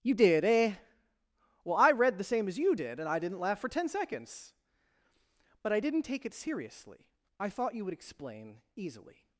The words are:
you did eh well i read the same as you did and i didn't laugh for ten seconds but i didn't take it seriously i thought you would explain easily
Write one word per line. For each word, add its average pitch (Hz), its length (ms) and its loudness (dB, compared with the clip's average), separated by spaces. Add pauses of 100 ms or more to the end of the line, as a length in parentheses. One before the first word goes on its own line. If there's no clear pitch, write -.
you 247 120 2
did 175 280 8
eh 226 320 4 (880)
well 170 140 -2
i 262 140 8
read 247 260 2
the 196 60 -8
same 214 260 -2
as 180 100 -6
you 339 180 2
did 131 260 -4
and 156 100 -6
i 160 120 -2
didn't 180 200 -6
laugh 196 200 -2
for 254 100 -6
ten 339 180 -4
seconds - 640 -8 (1080)
but 208 80 -2
i 214 80 2
didn't 302 220 -2
take 262 240 -8
it 208 80 -8
seriously - 800 -10 (260)
i 202 80 -4
thought 240 280 -4
you 208 100 -6
would 180 80 -6
explain 110 680 -14 (140)
easily 147 520 -14 (120)